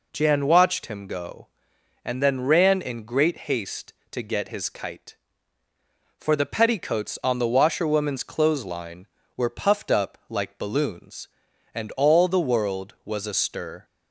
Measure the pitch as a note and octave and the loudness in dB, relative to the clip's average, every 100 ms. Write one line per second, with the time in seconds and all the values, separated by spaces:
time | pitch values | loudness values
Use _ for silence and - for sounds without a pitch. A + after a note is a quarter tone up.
0 | _ - D3+ D3 C#3+ E3+ F3+ - - G#2 | _ 0 2 2 4 6 4 0 -8 -10
1 | G2 F#2 F2 F#2 G#2+ _ _ _ _ _ | -6 -8 -8 -12 -20 _ _ _ _ _
2 | - B2+ C#3 C3 B2+ D#3+ F#3+ F#3+ B2+ A#2+ | -8 0 0 0 2 4 6 2 -2 -8
3 | A2 B2 D#3+ F3 - B2+ F#2+ - - _ | -4 0 0 0 -4 -4 -4 -12 -14 _
4 | _ - G#2+ G#2 G2+ G#2+ - - F2+ E2+ | _ -10 -4 -4 -4 -8 -8 -8 -10 -10
5 | - _ _ _ _ _ _ _ _ _ | -18 _ _ _ _ _ _ _ _ _
6 | _ _ - D3 C#3+ - A3+ A3 - A2+ | _ _ -2 0 0 2 2 2 -2 -4
7 | - - B2+ B2 A#2+ B2+ D#3 - D#3+ D3+ | -4 -4 -2 0 2 4 4 2 0 2
8 | D3 C3+ - - D#3 D3+ G2 F2 E2+ F2 | 0 -6 -6 0 2 2 -4 -8 -8 -14
9 | F#2 _ _ - A#2+ - G3+ G3+ - A2 | -18 _ _ -4 -4 0 0 0 2 0
10 | G2 _ _ G#2+ G2+ _ G#2 B2+ C#3 E2+ | 0 _ _ -6 -6 _ -4 -2 -2 -6
11 | - - - _ _ _ _ A#2 G#2+ - | -16 -18 -18 _ _ _ _ -10 -8 2
12 | C#3+ E3 F3+ F#3 C#3+ A#2 G#2 F#2+ F#2+ _ | 4 6 4 2 2 2 0 -4 -8 _
13 | - G#2+ G2+ G2 - G2 E2+ E2+ _ _ | -6 -4 -4 -4 -4 -6 -8 -12 _ _
14 | _ | _